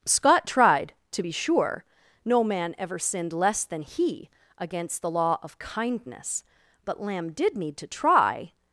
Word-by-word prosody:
Scott 315 +5 +6
tried, - - +5 0.2
to 200 - -3
be 170 -3 -6
sure. 320 - 0 0.4
No 240 0 +4
man 180 -6 -2
ever 185 -1 -6
sinned 170 -1 -2
less 195 +6 +2
than 165 -3 -8
he 340 - -3 0.3
against 175 -1 -6
the 170 - -3
law 165 -1 +1
of 160 - -16
kindness. 230 +2 -5 0.4
But - - -6
Lamb 185 -5 -5
did 385 - -1
need 150 -4 -6
to - - -10
try. - - +3
185 Hz, 160 wpm, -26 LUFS, 165-225 Hz, 0.4 s, Scott